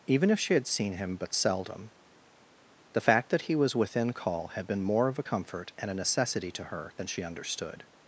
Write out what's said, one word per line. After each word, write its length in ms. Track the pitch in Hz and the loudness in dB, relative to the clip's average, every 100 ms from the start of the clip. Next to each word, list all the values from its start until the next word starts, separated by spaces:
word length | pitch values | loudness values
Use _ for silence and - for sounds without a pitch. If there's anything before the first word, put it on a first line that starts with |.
| - | 4
Even 220 | 135 190 | 4 6
if 100 | 214 | 4
she 140 | - | 4
had 140 | 170 - | 2 2
seen 260 | - 104 | -2 -2
him 220 | 92 95 | -2 -4
but 180 | 92 90 | -4 -4
seldom, 580 | - 110 95 92 - 110 - _ _ _ _ _ _ - - - | 0 2 0 -4 -10 -14 -20 _ _ _ _ _ _ -20 -20 -4
the 80 | 113 | 2
fact 300 | - 113 - | 6 4 4
that 120 | 170 | -2
he 140 | - 156 | 2 2
was 180 | 139 | 4
within 380 | 120 104 123 117 | 4 2 2 0
call 360 | 123 98 85 85 | 0 -2 -2 -4
had 180 | - 90 | -8 -4
been 160 | 98 | -2
more 260 | 98 107 131 | 2 4 2
of 100 | 131 | 0
a 60 | |
comfort 500 | - 107 90 87 90 - | -4 -4 -4 -10 -10 -8
and 120 | 104 | -6
a 60 | 95 | -2
necessity 560 | 92 - 123 - 90 | 0 0 0 -2 -4
to 120 | - | -8
her 280 | 85 87 76 - | -8 -8 -10 -8
than 100 | 92 | -8
she 180 | - | -6
understood. 640 | 85 80 - - 82 - - _ | -6 -8 -8 -8 -8 -10 -18 _